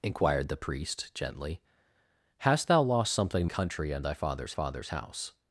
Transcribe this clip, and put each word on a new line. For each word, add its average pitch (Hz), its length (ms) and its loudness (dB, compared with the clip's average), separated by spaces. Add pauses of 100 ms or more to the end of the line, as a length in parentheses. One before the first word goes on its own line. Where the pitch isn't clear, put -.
inquired 71 440 2
the 73 100 -4
priest, - 560 -6
gently. 73 480 -6 (760)
"Hast 139 280 2
thou 165 140 8
lost 120 320 2
something 90 340 2
country 82 480 -2
and 71 120 -4
thy 71 100 -2
father's 67 400 -4
father's 65 400 -4
house?" - 440 -8 (180)